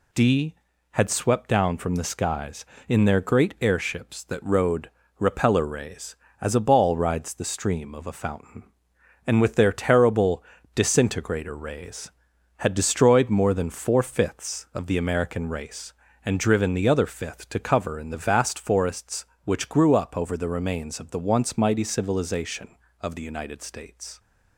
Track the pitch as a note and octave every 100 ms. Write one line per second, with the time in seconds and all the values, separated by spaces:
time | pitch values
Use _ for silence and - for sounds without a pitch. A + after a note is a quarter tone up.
0 | _ - B2 C3+ D#3 - _ _ _ -
1 | G2+ - - A2 - G#2+ F#2 E2+ F#2 F2
2 | E2 - F2 D2+ C#2+ - - - - A#2
3 | G#2 G2 F#2 B2 E3 - A#2 F2 - F2
4 | - - - F2+ G2 G2 F2+ E2+ D#2+ _
5 | _ _ G2 - A#2+ F#2+ D2 D2 D2+ F#2
6 | - - _ _ G#2 A2+ A2 C3+ F2+ E2
7 | E2+ E2 - - - - G#2 E2+ C#2+ D2
8 | D#2+ - E2 D2 - - - _ _ _
9 | _ _ - A2+ A2+ - G2+ - - B2
10 | A#2+ A2 F#2+ F2 - - _ - G2+ -
11 | A#2+ - - D#2+ D#2 D2+ D2+ D2 F2 -
12 | - _ _ _ _ _ A#2+ G2 F#2+ -
13 | B2 B2 A#2+ G2+ G2 F#2+ G2 - - B2
14 | - - F2+ - - - - - F2 F2+
15 | F2 F2 F2 - E2 D#2 D2 - - _
16 | _ _ - G2 A2 G#2+ G2 F2+ G#2 D3
17 | F#2 - E2+ - - F#2+ - B2+ F2+ D#2
18 | D#2 E2 A2 G#2 B2+ - - G2+ F2+ -
19 | - - - _ - F#2+ - C#3 D#3+ B2
20 | E2+ - E2+ F2 E2+ F2 F#2 F2+ D#2 -
21 | E2+ F2+ F#2 A#2 A#2+ - G#2+ A2 G#2+ -
22 | G2 F#2+ E2+ F2 E2 - - _ _ _
23 | E2+ E2 D#2+ D#2 D2 D2 - - E2 _
24 | - - _ _ _